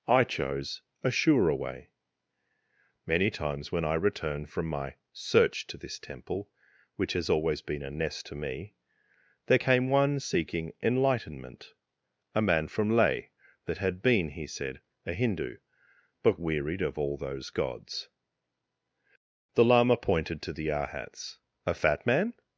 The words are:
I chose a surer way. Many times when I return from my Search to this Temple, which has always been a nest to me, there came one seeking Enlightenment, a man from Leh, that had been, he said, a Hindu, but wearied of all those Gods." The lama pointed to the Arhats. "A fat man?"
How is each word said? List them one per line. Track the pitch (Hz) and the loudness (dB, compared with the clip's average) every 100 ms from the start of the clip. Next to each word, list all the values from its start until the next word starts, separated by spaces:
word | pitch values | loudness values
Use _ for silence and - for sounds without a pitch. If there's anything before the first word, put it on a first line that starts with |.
| - | 4
I | 127 | 4
chose | 123 - 67 69 69 - _ _ | 4 0 -2 -2 -6 -12 _ _
a | 131 | -2
surer | - 165 139 85 | 2 4 6 4
way. | 69 65 65 - _ _ _ _ _ _ _ _ _ _ _ | 2 -4 -8 -18 _ _ _ _ _ _ _ _ _ _ _
Many | - 82 101 | -2 0 0
times | - 76 71 71 | 0 -4 -4 -4
when | 87 | -2
I | 80 | 0
return | 80 101 - 78 73 | 2 0 0 -4 -4
from | 76 - 82 | -6 -4 -4
my | 73 69 - _ | -4 -6 -12 _
Search | - - 113 87 - - | -16 2 4 4 0 -10
to | - | -12
this | - - | -12 -12
Temple, | - 65 - 92 104 _ _ _ _ | -12 -12 -6 -6 -6 _ _ _ _
which | - 95 | -4 -2
has | 90 80 | -2 2
always | 80 80 76 | 2 2 -2
been | - 73 | -4 -6
a | 69 | -6
nest | 76 80 - - | -2 -4 -4 -10
to | |
me, | 73 73 65 104 _ _ _ _ _ _ _ - | -6 -6 -6 -10 _ _ _ _ _ _ _ 0
there | 131 | 2
came | - 127 127 | 4 2 4
one | 139 139 143 | 2 2 0
seeking | - 87 80 85 80 - | 0 -2 0 -4 -6 -2
Enlightenment, | - 127 135 123 90 69 64 53 - _ _ _ _ _ _ | 0 2 2 0 -4 -10 -12 -14 -20 _ _ _ _ _ _
a | 110 | 0
man | 104 80 78 | 2 2 0
from | - 104 | -2 2
Leh, | 117 92 64 - _ - _ - | 4 4 2 -6 _ -20 _ -6
that | 80 | -2
had | 95 90 | -2 0
been, | 127 117 78 | 2 2 0
he | 76 73 | -6 -10
said, | - 67 67 _ _ - | -6 -8 -8 _ _ -8
a | |
Hindu, | 85 120 85 64 58 _ _ _ _ _ _ | -2 -2 0 -4 -8 _ _ _ _ _ _
but | 113 90 | 2 2
wearied | 82 78 73 95 | -2 0 -2 -2
of | 78 73 | -2 -2
all | 71 71 | -4 -2
those | 69 67 67 | -6 -6 -4
Gods." | - 69 58 - - - _ _ _ _ _ _ _ _ _ _ _ _ _ _ | -2 -2 -4 -10 -14 -14 _ _ _ _ _ _ _ _ _ _ _ _ _ _
The | - | 4
lama | 117 120 123 120 | 6 6 6 4
pointed | - 82 80 80 | 4 2 0 -6
to | - | -6
the | 78 76 | -4 -2
Arhats. | 73 69 71 55 - - - _ _ - | -2 -2 -6 -10 -12 -16 -16 _ _ -4
"A | |
fat | 85 78 73 120 | 2 2 2 2
man?" | 135 226 - _ | 0 0 -6 _